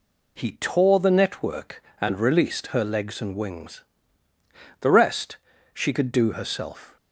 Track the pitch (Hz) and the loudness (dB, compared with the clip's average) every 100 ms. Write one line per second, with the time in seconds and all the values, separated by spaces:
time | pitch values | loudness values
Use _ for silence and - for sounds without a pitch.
0 | _ _ _ - 123 - - 180 190 196 | _ _ _ -8 -8 -6 -2 4 4 6
1 | 190 185 190 - - - - - _ _ | 4 4 2 0 -6 -6 -12 -20 _ _
2 | 104 95 117 165 156 - - 127 104 107 | -4 0 2 2 0 -4 -4 -2 0 -2
3 | 104 - 107 95 104 87 78 - _ _ | -4 -6 -6 -4 -6 -8 -14 -18 _ _
4 | _ _ _ _ _ - - _ 131 190 | _ _ _ _ _ -20 -20 _ 4 4
5 | - - - - _ _ _ - - 131 | 4 -2 -12 -16 _ _ _ -6 -2 -2
6 | 131 123 113 110 101 - 78 76 - _ | 0 2 0 -2 -8 -8 -8 -12 -20 _
7 | _ | _